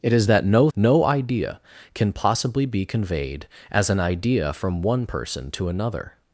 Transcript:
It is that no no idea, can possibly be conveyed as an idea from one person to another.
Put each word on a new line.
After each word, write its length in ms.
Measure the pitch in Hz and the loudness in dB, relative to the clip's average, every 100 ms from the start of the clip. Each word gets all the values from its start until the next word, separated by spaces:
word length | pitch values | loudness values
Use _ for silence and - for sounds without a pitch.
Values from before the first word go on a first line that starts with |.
It 120 | 123 | 4
is 140 | 117 107 | 4 4
that 200 | 104 98 | 4 4
no 240 | 110 151 101 | 4 4 4
no 300 | 110 156 92 | 4 4 4
idea, 540 | 143 123 120 73 - _ - - | 0 -2 -2 -4 -8 _ -20 -20
can 180 | - 104 | -2 -2
possibly 540 | - 98 98 123 135 139 | 2 0 0 -2 -2 -2
be 200 | 101 95 | -2 -2
conveyed 600 | 113 95 80 67 69 - - - | -4 -2 -4 -4 -8 -14 -20 -4
as 180 | 104 101 | -2 2
an 100 | 98 | 2
idea 520 | 87 87 113 123 73 | 0 0 0 0 -2
from 300 | - 95 87 | -4 -4 -2
one 240 | 95 127 117 | 0 -2 -4
person 440 | 76 60 - 65 | -6 -8 -10 -10
to 180 | - 90 | -6 -4
another. 440 | 90 113 85 - _ _ | -2 -4 -6 -12 _ _